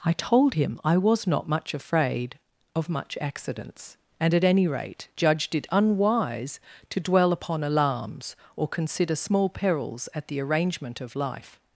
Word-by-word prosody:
I 165 -1 +3
told 255 +9 +4
him 145 - -1
I 160 +3 +4
was 215 +3 +3
not 155 -5 0
much 155 +1 -2
afraid 140 -3 -1 0.4
of 165 +1 -2
much 170 - -4
accidents; 145 -2 -8 0.2
and 165 +1 +2
at 175 +1 +4
any 185 0 +5
rate 145 - -6
judged 155 -2 +2
it 155 - -2
unwise 200 - +2 0.3
to - - -2
dwell 180 0 +4
upon 165 -2 -3
alarms 140 -7 -1 0.2
or 155 - -2
consider 165 +1 -1
small 195 +5 +1
perils 165 - -2
at 150 -1 -7
the 145 -2 -5
arrangement 150 -3 -2
of 125 -1 -11
life. 140 -2 -6
160 Hz, 160 wpm, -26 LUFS, 145-185 Hz, 0.4 s, any